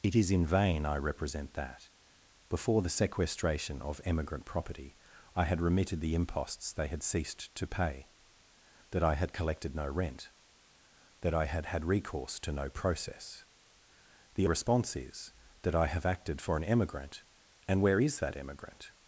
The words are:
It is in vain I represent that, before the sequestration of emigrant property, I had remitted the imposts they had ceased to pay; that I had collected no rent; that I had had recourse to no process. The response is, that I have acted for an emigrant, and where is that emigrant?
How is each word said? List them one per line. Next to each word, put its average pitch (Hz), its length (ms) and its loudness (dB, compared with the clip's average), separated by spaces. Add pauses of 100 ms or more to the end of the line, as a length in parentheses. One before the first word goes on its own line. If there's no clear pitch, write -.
It 101 120 2
is 98 160 8
in 90 160 6
vain 90 360 4
I 73 120 0
represent 73 580 -4
that, 65 360 -10 (600)
before 110 320 2
the 87 80 0
sequestration 78 920 0
of 73 200 -6
emigrant 80 420 -2
property, 71 500 -6 (400)
I 90 80 4
had 82 180 2
remitted 87 400 2
the 80 140 0
imposts - 580 -2
they 78 140 -4
had 76 160 -6
ceased - 500 -4
to - 140 -4
pay; 73 400 -2 (840)
that 87 140 0
I 80 100 4
had 78 180 -2
collected 80 440 -4
no 76 120 -4
rent; 73 440 -4 (920)
that 82 140 0
I 80 100 2
had 76 220 -2
had 80 180 -2
recourse 85 540 -2
to - 120 -6
no 69 160 -4
process. - 760 -4 (880)
The 95 140 4
response 117 520 2
is, - 360 -10 (320)
that 80 100 2
I 82 140 4
have 82 180 -2
acted 87 340 -2
for 85 160 0
an 78 80 0
emigrant, 85 600 0 (440)
and 95 140 4
where 98 180 6
is 143 200 2
that 71 160 -2
emigrant? - 560 -12 (160)